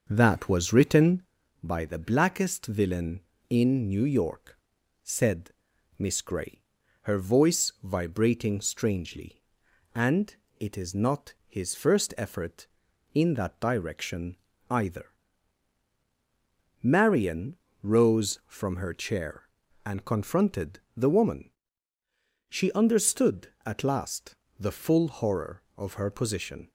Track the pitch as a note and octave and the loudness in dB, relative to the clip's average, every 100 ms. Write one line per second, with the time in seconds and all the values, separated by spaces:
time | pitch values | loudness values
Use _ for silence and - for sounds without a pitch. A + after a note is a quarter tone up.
0 | _ G#2 A#2 F2+ - F2+ F2 A#2 D3 D#3 | _ 4 4 4 0 0 6 6 8 6
1 | E3 F3+ _ _ _ _ E2+ E2+ D#2+ E2 | 6 4 _ _ _ _ -6 -4 -4 -8
2 | E2 B2 F3+ F#3 F#3 - - G#2 G2 F2+ | -2 2 2 0 -4 -4 -6 0 0 0
3 | E2 F2+ _ _ _ A#2+ B2 C3 G#2 G2 | -4 -6 _ _ _ 2 2 2 0 0
4 | C#3 C3 D#2+ - - _ _ _ _ _ | 0 0 0 -6 -20 _ _ _ _ _
5 | - - A#2+ F2 - _ _ _ _ - | -10 0 0 0 -8 _ _ _ _ -6
6 | G2 - - E2+ - - _ _ _ _ | -4 -4 -6 -6 -6 -14 _ _ _ _
7 | - G2+ F#2 B2+ D#3+ E3+ - - F#2+ F#2 | -4 -4 2 4 4 2 -4 -6 -6 -4
8 | E2+ F#2 A2+ A#2 A2 G2+ - - A2+ C3+ | -4 0 0 2 -2 -2 -4 -2 -2 -2
9 | D#2+ E2 E2 _ _ _ _ _ _ A2+ | -6 -12 -16 _ _ _ _ _ _ -2
10 | A#2+ F3 G#3 - _ _ G#2 - F2 G2 | 0 0 -2 -10 _ _ -10 -8 -6 0
11 | A#2+ C#3+ - - _ G2+ F2+ - C#3+ G3 | 0 0 -8 -20 _ -8 -8 -2 2 2
12 | - - G2+ - E2+ - - _ _ _ | 0 -6 -8 -6 -8 -10 -20 _ _ _
13 | _ D3 E3+ C3 F2+ _ A2+ A#2+ E2 D2+ | _ 0 2 0 -4 _ -2 -2 -4 -8
14 | - F2+ F2 F2+ _ _ _ B2 G2 F2 | -8 -8 -8 -12 _ _ _ -2 -2 -6
15 | - _ _ _ _ _ _ _ _ _ | -18 _ _ _ _ _ _ _ _ _
16 | _ _ _ _ _ _ _ _ A#2+ E3 | _ _ _ _ _ _ _ _ 2 4
17 | A3 E3 F#2 E2 A2 - _ _ G2+ A2+ | 4 4 0 -4 -8 -12 _ _ 2 4
18 | A#2 A2 G2+ - _ - G2 F2+ F2+ - | 6 4 0 -6 _ -8 -6 -4 -6 -8
19 | - G#2 D#2 - _ _ _ _ - G2 | -6 -4 -6 -10 _ _ _ _ -8 -8
20 | - A2 - F3 G3+ G2+ D#2+ - _ - | -4 -4 0 0 0 -2 -10 -12 _ -2
21 | C3 F#3 A#3 C#2+ - _ _ _ _ _ | 2 4 2 -2 -12 _ _ _ _ _
22 | _ _ _ _ _ - F#3 G3 A3+ A3+ | _ _ _ _ _ -2 0 2 2 4
23 | - - A#3+ F#2 - _ - G#2+ C3 C#3 | 2 2 0 0 -14 _ -10 -4 -2 -2
24 | D2+ - - _ _ - G2 - - D#3+ | -4 -12 -14 _ _ -6 -6 -4 2 2
25 | E3 - A2 F#2 - - _ - G2 - | 2 -2 -2 -2 -4 -14 _ -10 -10 -4
26 | G2+ - A#2+ G2 - C#2 C#2 | -6 -2 -4 -4 -8 -12 -14